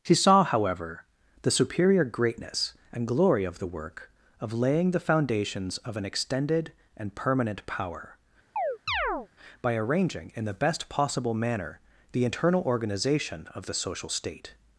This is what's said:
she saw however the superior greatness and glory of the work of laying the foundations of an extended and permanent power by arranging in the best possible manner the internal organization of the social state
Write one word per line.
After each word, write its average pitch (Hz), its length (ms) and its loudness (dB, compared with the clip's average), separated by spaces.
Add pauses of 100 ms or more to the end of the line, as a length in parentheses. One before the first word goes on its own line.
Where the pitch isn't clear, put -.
she 175 120 6
saw 190 280 8
however 87 640 -2 (380)
the 127 80 2
superior 175 520 4
greatness - 720 -2 (180)
and 120 160 -4
glory 127 360 4
of 87 160 -6
the 98 80 -4
work 82 440 -10 (280)
of 110 140 -6
laying 143 380 2
the 175 80 0
foundations 107 800 0
of 107 160 -10
an 101 100 -4
extended 147 680 -2 (240)
and 107 180 -8
permanent 120 500 0
power 85 520 -8 (1400)
by 120 140 0
arranging 113 600 0
in 110 100 -4
the 104 80 -4
best 151 360 -2
possible 131 440 0
manner 110 460 -2 (320)
the 123 140 2
internal 170 400 2
organization 113 920 -2
of 95 120 -10
the 90 80 -8
social - 340 -6
state - 460 -8 (240)